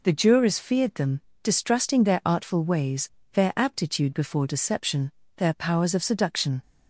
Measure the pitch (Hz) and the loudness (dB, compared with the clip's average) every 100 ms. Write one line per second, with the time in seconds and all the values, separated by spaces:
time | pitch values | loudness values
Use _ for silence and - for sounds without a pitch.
0 | 196 151 214 254 233 - - 254 254 - | 0 2 4 6 4 0 -2 0 0 0
1 | 139 139 - - - - - 240 - 269 | -2 -2 -8 -8 -4 -2 0 0 2 2
2 | 202 180 - 170 - 175 160 170 135 135 | 4 2 0 -2 0 -2 0 -2 -2 -4
3 | - - - - 190 - 262 - 156 - | -8 -14 -4 0 0 0 -4 -4 -6 -2
4 | 143 139 147 151 139 143 - 214 - 143 | -2 -2 -4 -4 -2 -4 -4 -4 -4 -4
5 | 139 _ - - 170 - 165 170 175 185 | -4 _ -20 -4 -2 -2 -2 0 0 -2
6 | - 220 180 - 147 131 _ _ | -2 -2 -2 -2 -4 -4 _ _